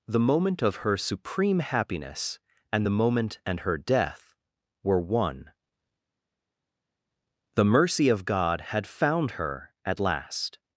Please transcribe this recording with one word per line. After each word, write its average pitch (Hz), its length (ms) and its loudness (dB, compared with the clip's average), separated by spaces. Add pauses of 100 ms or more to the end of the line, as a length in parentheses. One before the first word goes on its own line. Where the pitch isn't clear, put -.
The 113 120 0
moment 165 420 2
of 104 160 2
her 104 200 0
supreme 190 640 0
happiness 92 800 -4 (340)
and 107 140 2
the 101 40 2
moment 113 560 2
and 92 160 -2
her 85 160 0
death 98 560 -2 (500)
were 95 160 2
one. 85 520 -2 (2000)
The 110 80 4
mercy 143 440 4
of 101 180 0
God 87 360 0
had 107 240 -6
found 151 460 -2
her 71 420 -8 (100)
at 95 160 -4
last. - 600 -4 (160)